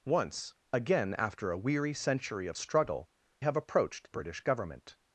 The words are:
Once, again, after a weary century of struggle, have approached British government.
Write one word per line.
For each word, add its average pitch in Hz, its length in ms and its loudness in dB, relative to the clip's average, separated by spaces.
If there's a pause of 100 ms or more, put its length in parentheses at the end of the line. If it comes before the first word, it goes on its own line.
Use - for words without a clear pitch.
Once, - 520 0 (180)
again, 120 400 2
after 104 380 -2
a 85 60 0
weary 143 360 0
century 120 540 -2
of 82 100 -6
struggle, 104 540 0 (300)
have 143 180 0
approached - 540 0
British 85 320 -6
government. 95 560 -2 (180)